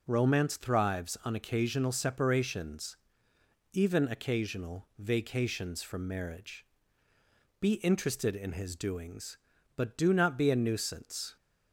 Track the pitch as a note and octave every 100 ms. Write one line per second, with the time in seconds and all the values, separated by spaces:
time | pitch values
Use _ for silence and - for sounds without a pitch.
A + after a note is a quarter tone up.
0 | - A#2+ B2+ C#3+ D3 - B2 A#2 G#2 F#2
1 | F2 - A#2+ A2 - A#2 A#2 C3+ C3 B2
2 | C3+ C3 C3 C3 B2+ G2+ D#2 D2+ - -
3 | _ _ _ _ _ _ _ F#3 F#3+ F3
4 | C#3 A2+ - A#2 G#2+ F#2+ E2+ F2+ - -
5 | G2+ A#2 A2+ B2+ B2 - F2+ E2+ - F#2
6 | F#2 F#2 F2+ E2 - - _ _ _ _
7 | _ _ _ _ _ _ G3 G#3+ F3 F#3
8 | C#3 - A2+ G2 G2 F2 F#2+ F2 G#2 F2+
9 | E2 G2+ - - _ _ _ - A#2+ -
10 | E3 F#3+ F3 C3 C#3+ B2 A#2 A2 - -
11 | - - - - _ _ _